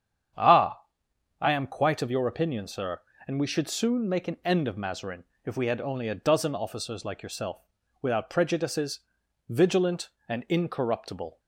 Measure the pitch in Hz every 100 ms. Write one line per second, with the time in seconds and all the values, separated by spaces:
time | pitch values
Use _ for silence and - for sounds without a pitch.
0 | _ _ _ - 117 156 87 - _ _
1 | _ _ _ _ 165 147 131 - 147 147
2 | 127 127 123 113 165 120 95 - 95 85
3 | _ _ - 139 143 - 143 - 233 247
4 | 214 180 - 170 175 180 131 104 98 90
5 | 98 90 - _ - 127 120 117 139 131
6 | 113 104 143 156 156 120 107 117 - 107
7 | 107 98 98 - 101 - _ _ _ _
8 | 131 113 - - 170 170 156 - 143 -
9 | _ _ _ _ - 120 180 190 180 175
10 | - _ - 117 - 170 170 - 120 110
11 | - 90 82 _